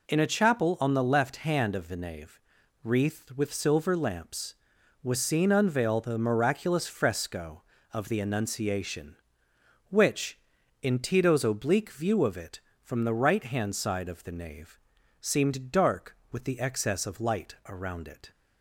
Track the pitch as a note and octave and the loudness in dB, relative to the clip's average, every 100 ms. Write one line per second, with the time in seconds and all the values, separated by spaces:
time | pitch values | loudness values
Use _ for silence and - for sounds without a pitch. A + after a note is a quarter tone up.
0 | - D3+ D3+ - A3 A#3 E3 F3+ C3+ C#3 | 0 0 2 4 4 4 0 2 2 2
1 | B2+ C#3+ C3+ - D#3+ D3 A2 G2 E2 F2+ | 4 2 2 -4 -2 0 0 -2 -6 -8
2 | F2 D#2 D#2+ - _ _ _ _ A2+ B2 | -8 -10 -16 -20 _ _ _ _ 0 2
3 | D3 - - B2+ C#3+ - D#3 D3+ E3+ F3 | 2 -4 -14 -6 -4 0 2 2 2 0
4 | C3+ E2+ E2 - - - _ _ _ _ | -2 -4 -8 -10 -10 -14 _ _ _ _
5 | B2 B2+ - D#3 F#3+ G3+ G3+ C#3+ A2+ A2+ | -2 0 0 2 4 4 4 2 2 0
6 | A#2+ A2+ A#2 A2+ A#2+ - F#3 F3 - - | -2 -2 2 4 2 0 0 -2 -2 0
7 | C3 - - F#2+ E2 D#2 _ _ _ A2+ | 0 0 -6 -8 -10 -16 _ _ _ -8
8 | G2+ A2 G2+ G#2 A2 - G#2 G2+ F#2 - | -4 -4 0 -2 -2 -2 -2 -2 -4 -10
9 | D2 - _ _ _ _ _ _ _ G3+ | -12 -20 _ _ _ _ _ _ _ 4
10 | F3 - - - _ _ _ _ C3+ B2 | 4 2 -10 -10 _ _ _ _ 0 0
11 | - F#3 F3 D3+ A#2+ G#2+ C3+ G#3 G#3+ - | 2 4 6 4 2 0 2 2 0 -6
12 | E3+ G#3+ B2 F2 E2 - _ _ - A#2+ | 0 2 2 -2 -14 -18 _ _ -6 -2
13 | A#2 A2+ C#3 G#3 A#2+ C3 G2+ G2 A2 F#2 | 0 2 2 2 -2 -4 -2 -2 -2 -2
14 | F2+ E2+ - F2 E2 D2+ D#2+ - _ _ | -6 -10 -10 -10 -10 -14 -18 -20 _ _
15 | _ _ - D3+ C#3 C3 B2+ F#3+ E3 G2+ | _ _ 0 2 2 0 0 4 4 2
16 | - - _ A#2+ - B2+ C3 - A2+ F#2+ | -8 -20 _ -8 -6 -4 -4 -2 -2 -2
17 | G#2+ F#2 A#2 G#2 - - - F#2 F#2 F2 | -4 -4 -2 -2 -6 -18 -14 -8 -8 -8
18 | D#2+ - - _ _ _ | -12 -16 -20 _ _ _